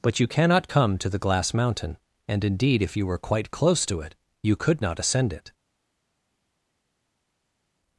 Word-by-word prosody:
But 120 0 0
you 125 - +3
cannot 170 +8 +3
come 115 -10 +2
to 95 - -3
the 100 +1 -4
glass 95 +1 0
mountain, 120 -2 -2 0.3
and 105 0 -1
indeed 110 +3 +2
if 95 - -4
you 100 -2 -1
were 90 -2 -3
quite 105 +2 -3
close 170 +2 +2
to 80 - -3
it 75 - -14 0.3
you 105 -1 +2
could 155 +7 0
not 85 - -3
ascend 130 -5 +1
it." - - -15
105 Hz, 165 wpm, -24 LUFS, 95-135 Hz, 0.3 s, you